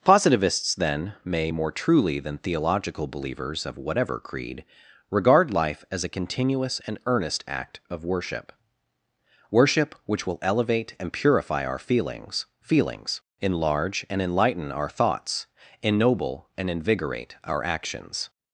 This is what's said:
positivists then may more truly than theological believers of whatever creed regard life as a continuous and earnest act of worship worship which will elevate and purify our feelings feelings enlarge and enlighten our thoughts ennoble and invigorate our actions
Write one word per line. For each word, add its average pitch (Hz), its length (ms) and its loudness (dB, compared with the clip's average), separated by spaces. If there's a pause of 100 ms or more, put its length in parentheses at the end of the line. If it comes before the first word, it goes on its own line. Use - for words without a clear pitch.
positivists 131 680 6
then 82 400 0 (100)
may 82 280 0
more 80 220 -2
truly 98 480 2
than 73 180 -6
theological 82 680 -2
believers 69 600 -8
of 69 120 -8
whatever 76 400 -2
creed 62 460 -10 (460)
regard 127 420 6
life 80 400 0
as 90 140 -4
a - 100 -8
continuous 127 720 -2
and 110 180 -6
earnest 107 400 0
act - 440 -8
of 82 160 -8
worship 87 480 -4 (1000)
worship 139 420 4 (120)
which 104 200 -2
will 87 160 -4
elevate 113 560 0
and 90 140 -6
purify 82 540 2
our 65 120 -4
feelings 67 680 -2 (160)
feelings 65 580 0 (220)
enlarge 82 680 0
and 98 140 -2
enlighten 90 500 0
our 71 160 -4
thoughts - 600 -6 (340)
ennoble 104 760 0
and 92 140 -4
invigorate 80 720 -2
our 76 180 -2
actions - 680 -6 (240)